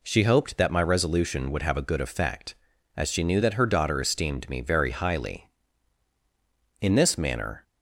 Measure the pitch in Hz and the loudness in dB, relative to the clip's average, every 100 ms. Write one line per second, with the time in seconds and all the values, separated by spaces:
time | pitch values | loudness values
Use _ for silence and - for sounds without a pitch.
0 | - 117 107 131 - - 90 87 85 90 | 2 2 6 4 2 0 2 2 2 2
1 | 85 85 85 69 67 73 78 71 67 76 | 2 0 0 -2 -4 -2 -2 -2 -2 -4
2 | 65 - 78 - - - _ _ _ - | -4 -4 -4 -4 -14 -18 _ _ _ -6
3 | 73 - 85 95 113 104 120 90 76 71 | -4 -2 2 2 2 0 0 2 2 0
4 | 65 - 80 69 - 65 65 82 67 62 | -2 -2 -4 -4 -6 -8 0 0 0 -2
5 | 90 82 55 85 _ _ _ _ _ _ | -4 -2 -6 -12 _ _ _ _ _ _
6 | _ _ _ _ _ _ _ _ 101 107 | _ _ _ _ _ _ _ _ 2 4
7 | 170 - 73 58 53 53 _ _ | 4 2 -4 -4 -6 -10 _ _